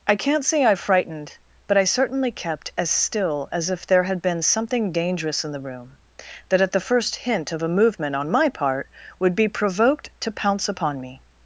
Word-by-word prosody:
I 205 - +5
can't 285 +8 0
say 290 -1 +3
I 220 - +7
frightened; 175 -5 -1 0.3
but 200 - +3
I 195 - +6
certainly 260 +5 +1
kept 165 -8 -7
as 175 -2 -1
still 155 -8 0
as 175 0 -2
if 185 -2 -5
there 185 -1 +5
had 185 0 -3
been 175 -1 -2
something 220 +2 +1
dangerous 170 -3 -2
in 150 - -6
the 140 - -7
room, 130 0 -13 0.5
that 185 - +4
at 190 -1 +2
the 195 - +2
first 240 +3 0
hint 215 -12 -3
of 160 -1 -5
a 165 - -1
movement 180 -7 +1
on 145 +3 -3
my 315 - +4
part 140 - -3 0.3
would 185 -1 +2
be 220 +2 +3
provoked 215 - +1
to 225 - -3
pounce 200 -2 -1
upon 160 -8 -3
me. 130 0 -14
185 Hz, 205 wpm, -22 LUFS, 160-220 Hz, 0.5 s, I